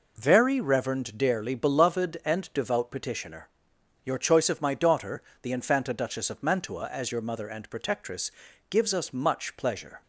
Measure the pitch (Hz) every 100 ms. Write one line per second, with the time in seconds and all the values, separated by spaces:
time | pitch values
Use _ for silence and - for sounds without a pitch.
0 | _ - 127 196 254 269 151 135 127 131
1 | 127 107 135 113 110 131 147 143 170 185
2 | 180 160 156 175 - - 113 120 120 135
3 | 135 110 87 80 - _ _ _ _ _
4 | - 131 - 165 156 165 147 135 165 151
5 | 101 135 - _ 123 123 - 139 127 117
6 | 120 - - 107 147 185 - 87 113 135
7 | 123 117 113 113 107 110 104 113 - 202
8 | - 92 - - - _ _ 208 220 190
9 | - 123 151 - - - 127 98 73 -